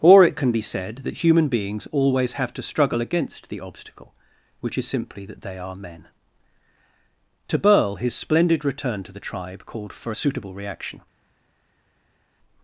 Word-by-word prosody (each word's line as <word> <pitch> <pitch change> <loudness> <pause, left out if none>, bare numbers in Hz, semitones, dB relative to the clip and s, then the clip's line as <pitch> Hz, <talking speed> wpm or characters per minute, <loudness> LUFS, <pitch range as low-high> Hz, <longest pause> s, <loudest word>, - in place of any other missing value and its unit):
Or 185 +3 +12
it - - +1
can 130 -4 +2
be 115 -1 0
said 105 +1 -5
that - - -6
human 165 -1 +6
beings 105 -5 -2
always 130 -3 +2
have 130 -3 -2
to - - -7
struggle 135 -6 +1
against 170 +8 -3
the - - -7
obstacle - - -14 0.5
which - - -5
is - - -1
simply 100 - -4
that 105 - -14
they 95 -1 -8
are 95 0 -8
men. 85 -4 -13 1.4
To - - +1
Burl 200 - +5
his 125 +2 -2
splendid 165 0 +3
return 135 -7 -2
to 95 - -15
the 100 - -12
tribe 90 -1 -8
called 105 -3 -9
for 115 - -7
a 110 - -3
suitable 120 -7 -2
reaction. 100 +1 -8
120 Hz, 165 wpm, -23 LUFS, 100-145 Hz, 1.4 s, Or